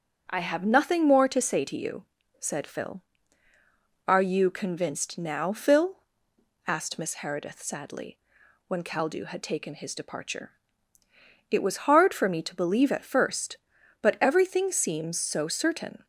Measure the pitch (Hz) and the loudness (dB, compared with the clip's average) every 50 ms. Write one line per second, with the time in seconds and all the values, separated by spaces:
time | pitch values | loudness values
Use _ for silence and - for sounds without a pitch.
0 | _ _ _ _ _ - - 185 175 175 165 165 175 214 226 277 302 - 359 339 | _ _ _ _ _ -6 -6 -6 -4 -4 -6 -2 0 4 4 4 4 4 0 4
1 | 320 285 277 262 262 262 - 254 240 - - 165 139 - - 120 - - 113 - | 6 8 8 8 6 4 2 0 0 2 0 0 -2 -2 -6 -6 -6 -6 -8 -10
2 | - _ _ _ _ _ _ _ - - 170 147 - - - 151 113 - - 185 | -14 _ _ _ _ _ _ _ -8 -6 -6 -6 -6 -6 -8 -8 -8 -8 -10 -14
3 | _ _ _ _ _ _ _ _ _ _ _ _ _ _ _ _ _ _ _ _ | _ _ _ _ _ _ _ _ _ _ _ _ _ _ _ _ _ _ _ _
4 | _ - 185 190 196 185 185 190 190 185 180 - 208 185 175 160 180 156 143 - | _ 2 4 4 4 2 2 4 2 2 2 -2 -6 -4 -2 -2 -2 -4 -2 -6
5 | - - - - 170 160 147 143 156 180 214 220 - - 285 302 330 381 381 _ | -8 -8 -6 -8 -6 -6 -4 -2 -2 -4 -4 0 4 6 6 6 6 0 -4 _
6 | _ _ _ _ _ _ _ _ _ _ _ _ _ - 170 160 - - - - | _ _ _ _ _ _ _ _ _ _ _ _ _ -4 -4 -4 -4 -8 -8 -6
7 | 160 - - - - 151 147 147 - - - - - - - 147 143 - - - | -6 -8 -8 -8 -6 -6 -6 -6 -8 -10 -14 -12 -10 -10 -10 -10 -10 -10 -10 -10
8 | - - - _ _ _ _ _ - _ _ _ _ _ 185 175 170 - - 160 | -10 -12 -14 _ _ _ _ _ -20 _ _ _ _ _ -6 -6 -6 -6 -4 -4
9 | 160 160 160 151 - 165 180 - - - 165 151 - 165 147 - - 135 - - | -4 -4 -4 -8 -10 -10 -10 -12 -6 -6 -6 -6 -6 -10 -12 -10 -10 -10 -10 -10
10 | 147 - - - - - - - - - _ _ _ _ _ _ _ _ _ _ | -10 -10 -10 -10 -8 -8 -10 -10 -10 -14 _ _ _ _ _ _ _ _ _ _
11 | _ _ _ _ _ - _ _ _ _ - 202 - 196 180 - - - 285 320 | _ _ _ _ _ -20 _ _ _ _ -2 0 0 0 -4 -2 2 6 6 6
12 | 359 381 - - 240 190 175 165 165 - - - 180 170 196 233 277 262 185 - | 6 6 2 0 -2 -2 -2 -4 -6 -8 -4 -2 0 0 4 2 2 2 2 -4
13 | - - - 262 202 - - - - - - _ _ _ _ _ _ _ _ _ | -6 -2 0 2 2 2 -2 -6 -8 -8 -12 _ _ _ _ _ _ _ _ _
14 | - 214 - - - 262 294 370 381 359 - 370 381 381 349 - - - 160 156 | 2 2 4 4 2 4 4 4 2 4 0 -2 -2 0 -2 -2 -2 -2 -4 -4
15 | 160 165 170 - - - - 160 151 160 - - - 320 320 - - - - - | -4 -4 -4 -4 -6 -4 -4 -4 -4 -4 -4 -2 0 -2 -2 -2 -10 -12 -12 -16
16 | _ | _